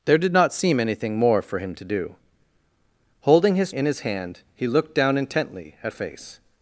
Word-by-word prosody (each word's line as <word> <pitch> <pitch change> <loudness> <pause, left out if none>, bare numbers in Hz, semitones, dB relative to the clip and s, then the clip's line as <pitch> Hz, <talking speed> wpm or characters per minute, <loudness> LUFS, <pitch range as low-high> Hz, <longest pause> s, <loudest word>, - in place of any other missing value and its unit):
There 150 0 +6
did 185 +2 -1
not 180 -1 +5
seem 170 -8 +1
anything 110 -1 -2
more 120 0 +4
for 95 - -6
him 95 -2 -8
to - - -15
do. - - -5 1.1
Holding 170 +7 +6
his 190 -1 0
in 135 +1 -3
his 145 -2 -1
hand 95 -6 -6
he 125 - -3
looked 155 +5 0
down 135 -2 +3
intently 130 - -4
at - - -5
face. - - -11
135 Hz, 190 wpm, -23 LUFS, 110-160 Hz, 1.1 s, There